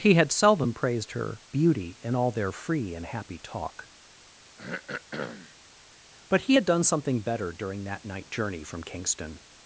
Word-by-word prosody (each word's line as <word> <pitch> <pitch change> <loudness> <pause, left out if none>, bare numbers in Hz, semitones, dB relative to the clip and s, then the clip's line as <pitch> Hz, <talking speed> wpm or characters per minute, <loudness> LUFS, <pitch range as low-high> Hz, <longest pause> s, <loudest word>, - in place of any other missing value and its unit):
He 205 -4 +9
had 165 -4 +6
seldom 210 - +6
praised 115 -2 -2
her 115 - -5
beauty 135 - +2
in 120 +2 -2
all 125 0 +2
their 105 -4 -2
free 125 - -3
and 85 0 -9
happy - - -9
talk. - - -9 2.4
But 190 -1 +4
he 270 - +6
had 270 - +8
done 170 -2 +4
something 145 -9 +3
better 115 -7 -3
during 95 +2 -7
that 100 +2 -8
night 95 -2 -10
journey 100 -9 -4
from 85 +2 -10
Kingston. 85 -4 -3
115 Hz, 155 wpm, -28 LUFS, 95-155 Hz, 2.4 s, He